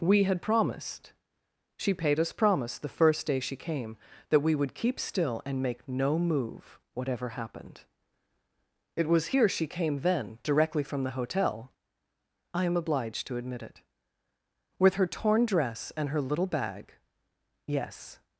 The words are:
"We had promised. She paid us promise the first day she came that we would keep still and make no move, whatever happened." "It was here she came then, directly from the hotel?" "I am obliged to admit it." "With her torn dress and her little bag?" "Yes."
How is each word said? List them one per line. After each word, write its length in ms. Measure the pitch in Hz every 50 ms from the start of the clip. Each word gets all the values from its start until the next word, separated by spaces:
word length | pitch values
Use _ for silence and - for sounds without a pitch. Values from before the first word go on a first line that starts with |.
"We 220 | 165 175 208 208 196
had 180 | 185 185 170
promised. 720 | - - 196 208 196 131 - - - - - - - - _ _ _ _ _ _ _ _ _ _ _ _ _
She 160 | - - 202 190
paid 260 | - 170 151 147 147
us 120 | 165 -
promise 480 | - - 214 208 196 147 120 120 - -
the 180 | - 135 -
first 300 | - 165 156 151 - -
day 120 | - 135 131
she 160 | 127 - 139
came 420 | - - 170 160 139 117 110 110 _ - - - - - _
that 100 | 156 147
we 140 | 143 160 156
would 180 | 143 143 123
keep 260 | - - - 240 254 -
still 440 | - - - 190 170 135 117 107 -
and 180 | 139 135 131
make 240 | 131 127 120 - -
no 320 | - 127 127 135 143 151 170
move, 640 | 175 170 160 143 120 113 - - - - - _ _ _ _
whatever 360 | 127 127 135 127 117 123 120
happened." 520 | 113 123 117 117 - - - - - - - _ _ _ _ _ _ _ _ _ _ _ _ _ _ _ _ _ _ _ _ _ _
"It 140 | - 165 151
was 280 | 170 165 160 - -
here 140 | 277 247 190
she 180 | - - 165
came 340 | 151 - 165 170 156 147 139
then, 380 | 135 180 185 143 113 101 113 -
directly 420 | _ - 143 147 156 156 - 156 139
from 200 | - - 139 131
the 120 | 131 123
hotel?" 560 | 131 123 - - 190 190 123 - 113 120 - _ _ _ _ _ _ _ _ _ _ _ _ _ _ _ _ -
"I 120 | 175 185
am 100 | 175 175
obliged 500 | 175 160 170 151 135 117 113 110 - - -
to 100 | 127 120
admit 240 | 120 127 127 117
it." 180 | 113 - - - _ _ _ _ _ _ _ _ _ _ _ _ _ _ _ _ _ _ _ _
"With 180 | 185 190 -
her 100 | 196 190
torn 400 | 165 - - - 214 214 226 240
dress 480 | 214 208 170 135 117 113 - - - -
and 140 | 156 151 135
her 100 | 143 151
little 260 | 135 127 147 160 185
bag?" 460 | 185 - 139 117 107 95 101 - - - _ _ _ _ _ _ _ _ _ _ _ _ _ _
"Yes." 520 | - 143 139 - - - - - - - _ _ _ _